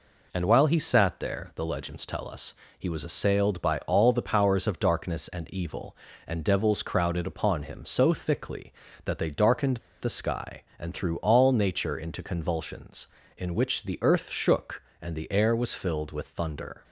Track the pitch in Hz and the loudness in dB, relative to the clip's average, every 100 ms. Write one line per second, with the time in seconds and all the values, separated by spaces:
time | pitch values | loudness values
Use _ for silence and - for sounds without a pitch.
0 | _ _ _ 92 87 120 147 160 - 117 | _ _ _ -4 4 4 4 2 4 4
1 | 95 - 62 55 85 - 82 71 - - | 4 0 -8 -6 -10 -6 -4 -4 -6 -8
2 | - - - - - - - _ 90 78 | -6 -6 -6 -8 -10 -10 -20 _ -4 -2
3 | 82 - 101 101 101 92 82 76 - 92 | 0 2 4 4 2 0 -2 -2 2 4
4 | 120 120 - 107 101 95 107 92 95 98 | 6 4 0 2 4 2 0 0 0 0
5 | - 82 - 87 80 95 85 - - - | -2 -4 -4 -6 -6 -4 -4 -6 -10 -16
6 | - - - 82 78 98 107 104 - 95 | -20 -20 -6 -2 2 4 4 2 0 0
7 | 87 87 85 - 104 82 71 - 67 - | 2 0 -4 -2 0 0 -4 -8 -2 2
8 | 135 - - 143 - - - - - - | 2 2 -2 -4 -4 -10 -10 -20 -20 -10
9 | - 82 82 73 107 123 135 120 _ _ | -6 -4 -4 2 4 4 0 -2 _ _
10 | 117 - 78 65 - - _ - 87 - | -2 0 -2 -4 -8 -14 _ -10 -8 -4
11 | 90 82 104 120 131 123 101 - 78 73 | -2 0 4 6 6 4 2 0 -4 -4
12 | 82 - - 87 80 82 - - - - | -6 -8 -4 -4 0 -2 -4 -12 -10 -10
13 | - _ _ - 90 87 131 - 95 90 | -10 _ _ -8 -4 -2 -2 -2 -4 0
14 | 127 175 - - - 131 - - _ _ | 2 2 -2 -2 2 2 0 -16 _ _
15 | 85 78 - 98 110 117 120 - 92 78 | -6 -6 -2 2 2 2 -2 -2 -2 -2
16 | 78 76 - - 82 71 53 - _ | -4 -6 -8 -4 -4 -4 -10 -14 _